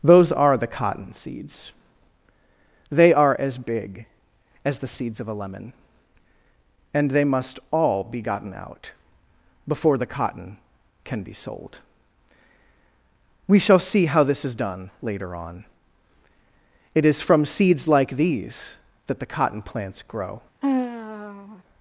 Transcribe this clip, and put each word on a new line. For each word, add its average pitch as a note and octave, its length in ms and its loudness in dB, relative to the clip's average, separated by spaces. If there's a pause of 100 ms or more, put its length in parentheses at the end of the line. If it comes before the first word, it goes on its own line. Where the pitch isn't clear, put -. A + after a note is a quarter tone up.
Those F3 280 8
are C#3 260 4
the A#2 100 -2
cotton - 460 -6
seeds. - 580 -12 (1200)
They E3+ 220 8
are C#3+ 260 4
as C3+ 180 -4
big A2+ 480 -8 (600)
as C#3 140 -4
the C3+ 80 -8
seeds A#2 320 -6
of G#2+ 80 -8
a A2 60 -8
lemon, G2+ 400 -10 (1200)
and D3 180 2
they C#3+ 120 2
must C3 360 -2 (120)
all B2+ 320 0
be A#2 180 -8
gotten G#2 320 -6
out - 380 -16 (760)
before C#3+ 300 2
the A#2+ 100 -2
cotton G2+ 500 -6 (460)
can A2+ 200 -6
be - 100 -14
sold. - 460 -14 (1700)
We G3 120 8
shall F#3 200 6
see F#3 280 2
how D3+ 160 4
this C3+ 200 0
is B2+ 120 -6
done F#2+ 340 -6 (120)
later G2 340 -6
on. E2+ 300 -12 (1300)
It D#3 120 2
is D3+ 160 4
from D#3 240 4
seeds F3 420 2
like C#3 300 4
these C#3 600 -2 (300)
that C3 120 -4
the - 60 -6
cotton B2 360 -4
plants G2+ 400 -10
grow. G2+ 400 -10 (1400)